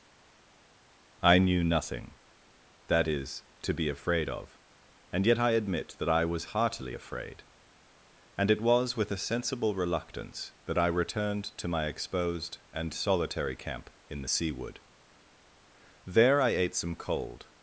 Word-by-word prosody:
I 85 0 +9
knew 90 -2 +4
nothing, 80 -7 -1 0.7
that 85 0 +4
is, 70 -4 -3 0.2
to - - 0
be 80 -3 -1
afraid 80 +2 0
of, - - -8 0.5
and 95 +3 +1
yet 120 0 +6
I 120 -1 +4
admit 105 -5 -1
that - - -3
I 80 0 +4
was 85 +2 -4
heartily 105 - -1
afraid; - - -10 0.9
and 100 +2 +4
it 105 - +3
was 120 +1 +3
with 105 -1 -1
a 95 -1 -2
sensible 115 -3 -1
reluctance 85 -3 -4
that - - -3
I 85 0 +5
returned 105 +4 -1
to 85 - -5
my 80 -2 0
exposed 85 +3 -3 0.2
and 80 -1 -4
solitary - - 0
camp - - -9 0.2
in 70 -1 -8
the - - -10
Sea 80 +4 +2
Wood. 65 -4 -9 1.2
There 120 +9 +6
I 125 - +5
ate 90 -4 +1
some 85 0 -1
cold - - -5
90 Hz, 145 wpm, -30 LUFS, 80-110 Hz, 1.2 s, I